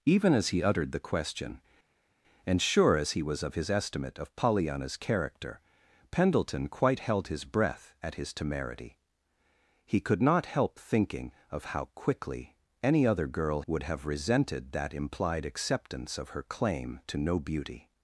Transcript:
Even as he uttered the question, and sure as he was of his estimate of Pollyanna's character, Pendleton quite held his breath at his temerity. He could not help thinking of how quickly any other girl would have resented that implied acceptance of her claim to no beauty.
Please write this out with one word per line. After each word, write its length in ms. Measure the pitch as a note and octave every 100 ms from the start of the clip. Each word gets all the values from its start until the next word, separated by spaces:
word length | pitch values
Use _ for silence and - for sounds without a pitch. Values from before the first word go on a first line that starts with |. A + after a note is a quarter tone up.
Even 280 | - G3 F#3+
as 160 | C3 -
he 140 | F2+
uttered 280 | F#2+ F#2 C#2+
the 80 | C#2+
question, 640 | - E2+ D2+ - B1 - _ _ _ _ _ _ _ _
and 160 | - F#2
sure 360 | - G3+ E3 D#2
as 160 | D2
he 100 | F2+
was 180 | D2+ D2
of 140 | D2+
his 160 | E2 D#2
estimate 480 | G2+ - D2+ C2+ -
of 160 | D2+
Pollyanna's 600 | - B2 G#2+ D#2 C#2 C2
character, 640 | - - G#2 C#2+ _ B1+ - _ _ _ _ _
Pendleton 580 | - F#3+ C3 E2 C#2 C#2+
quite 300 | - C3 C3
held 300 | - G#2 F#2
his 160 | D2+
breath 500 | C#2+ G#2+ G2 - - _
at 120 | E2
his 180 | - C#2+
temerity. 680 | - D2+ C#2+ B1+ A#1+ A#1+ _ _ _ _ _ _ _ _ _ _
He 140 | G#2
could 200 | - F#2+
not 240 | C3 E3+
help 340 | - D3 A#2 -
thinking 540 | - A2+ G2 C2+ B1+ _ _
of 160 | D2+ -
how 200 | D2 C2+
quickly 600 | - - C#3 - B1+ A#1+ _ _ _
any 240 | B2+ D#3 B2
other 200 | F#2 C#2+
girl 360 | D#2+ D#2 D2+ C#2+
would 160 | D#2+
have 240 | C#2+ D2+ C#2+
resented 640 | D2 D2+ B2 C3+ C2 C2
that 220 | D2 D2+
implied 520 | D2 C#2+ - F2+ E2
acceptance 720 | D2 - - C3+ - C#2 B1+ -
of 120 | C#2
her 140 | C#2+
claim 580 | - - A#2 D2 B1 B1 -
to 100 | D2+
no 240 | D2+ F2
beauty. 480 | C#2 D#2 C#2 B1 _ _